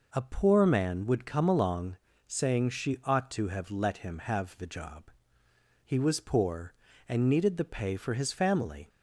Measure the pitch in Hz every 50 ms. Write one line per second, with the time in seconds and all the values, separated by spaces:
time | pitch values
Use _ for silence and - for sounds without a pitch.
0 | _ _ - 131 127 - - - - 196 202 208 202 185 143 101 92 90 87 90
1 | 101 113 127 120 - - - 147 160 185 185 160 101 90 87 87 90 92 90 _
2 | _ _ _ _ _ _ - - 147 131 127 120 123 123 123 - - 143 131 -
3 | - 135 135 131 131 - - - 107 92 90 98 90 - 101 98 101 104 92 -
4 | - 90 85 80 - - 113 101 95 90 - - 90 85 - 87 80 80 76 76
5 | - - - _ _ _ _ _ _ _ _ _ _ _ _ _ _ _ 135 127
6 | 135 156 156 - _ - - 120 98 90 82 85 85 85 _ _ _ _ - -
7 | _ - 123 120 123 127 139 160 175 208 180 170 160 - - - 110 95 95 95
8 | - - 113 123 139 - - - 185 190 202 170 101 80 73 73 76 - _ _